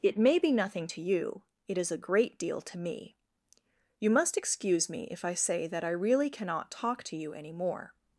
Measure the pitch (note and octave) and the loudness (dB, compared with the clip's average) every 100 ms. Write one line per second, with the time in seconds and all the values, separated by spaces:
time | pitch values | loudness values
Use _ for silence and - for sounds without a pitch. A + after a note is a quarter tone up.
0 | G3 G#3 A#3 F4 E4+ A#3+ F#3 F3+ E3 - | 2 6 6 6 4 4 2 -4 -8 -6
1 | F3 F#3 - - _ _ - F#3 F3 E3 | 0 0 0 -8 _ _ -4 -2 -2 -4
2 | - G3 B3 _ E3+ D#3 - F3 F3 - | 2 4 4 _ -4 -4 -8 -8 -6 -6
3 | - _ _ _ _ _ _ _ _ _ | -12 _ _ _ _ _ _ _ _ _
4 | G#3+ A#3+ - - - - G3+ E3+ D#3+ E3 | 4 4 4 -2 -4 -4 2 2 2 -4
5 | - F3 F3 F3 - E3+ E3 E3+ E3 F3 | -8 -6 -4 -2 0 0 -2 -4 -2 0
6 | G#3 C4 C#4+ C#4+ F#3+ D#3+ - - A#3 B3 | 2 4 2 -2 -4 -4 -6 -4 -4 -4
7 | - D#3+ D#3 - D3+ E3+ F3+ D3 - _ | -8 -8 -8 -10 -12 -4 -4 -4 -10 _
8 | _ | _